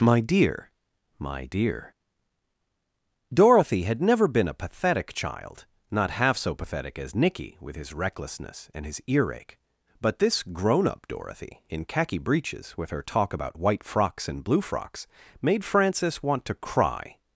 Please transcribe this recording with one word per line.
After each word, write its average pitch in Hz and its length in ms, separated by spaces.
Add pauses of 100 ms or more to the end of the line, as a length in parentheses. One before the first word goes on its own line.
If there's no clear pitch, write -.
"My 117 180
dear 120 520 (480)
my 69 260
dear" 90 480 (1400)
Dorothy 185 500
had 113 180
never 220 260
been 113 200
a - 160
pathetic - 500
child - 540 (240)
not 98 260
half 127 220
so 80 160
pathetic 67 420
as 67 160
Nicky 139 480
with 71 140
his 76 180
recklessness - 800
and 76 140
his 76 180
earache 110 540 (420)
but 110 160
this 226 240
grown 104 460
up - 200
Dorothy - 600
in 80 160
khaki 156 320
breeches, 131 580
with 82 140
her 73 140
talk - 280
about 71 280
white 101 240
frocks - 440
and 71 160
blue 135 180
frocks, - 440 (340)
made 202 240
Frances 190 600
want 139 220
to 101 100
cry. 64 640 (180)